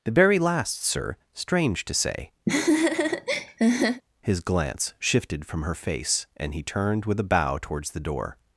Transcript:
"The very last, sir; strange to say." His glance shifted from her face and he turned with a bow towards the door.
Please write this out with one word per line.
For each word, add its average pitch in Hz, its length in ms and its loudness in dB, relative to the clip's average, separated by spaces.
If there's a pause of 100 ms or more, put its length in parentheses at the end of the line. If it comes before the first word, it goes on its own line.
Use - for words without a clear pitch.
"The - 80 -2
very 190 280 6
last, 170 440 0
sir; - 320 -4 (200)
strange 156 500 0
to - 80 -8
say." - 380 -4 (1900)
His 90 200 0
glance 82 580 -2
shifted - 460 0
from 80 180 -4
her 82 120 -2
face - 600 -4
and 73 180 -6
he 78 100 -6
turned 104 420 -2
with 104 160 0
a 98 80 -4
bow 76 320 2
towards 76 300 -6
the 80 100 -8
door. 73 360 -6 (200)